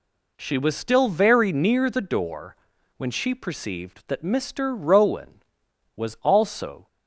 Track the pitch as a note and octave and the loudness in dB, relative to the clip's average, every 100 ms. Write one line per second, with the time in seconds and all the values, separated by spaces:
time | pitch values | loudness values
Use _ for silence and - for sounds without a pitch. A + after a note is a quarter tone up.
0 | _ _ _ _ - C3+ D3 - - B3+ | _ _ _ _ -4 -2 -2 -4 2 2
1 | B3+ D#3 G3+ A#3+ G#3 C#3+ F3+ B3 C4 B3+ | 2 2 4 4 4 2 2 2 0 -2
2 | F#3+ A2 E2+ D#2 F2 - _ _ _ _ | -2 -2 -2 -8 -14 -20 _ _ _ _
3 | B2+ - B3+ B3+ - - G#2+ F2 F2+ - | -6 -4 -6 -4 -8 -8 -8 -8 -10 -16
4 | - C#3 E3 B3+ - - C4+ A#3+ D3+ G3 | -8 -6 -2 -2 -4 -6 -6 -4 4 4
5 | G#3 F2 C#2 _ _ _ _ _ _ - | 4 0 -10 _ _ _ _ _ _ -8
6 | A2+ - - G3+ A3 - D#2+ C#2+ _ _ | -6 -2 2 4 2 -4 -10 -10 _ _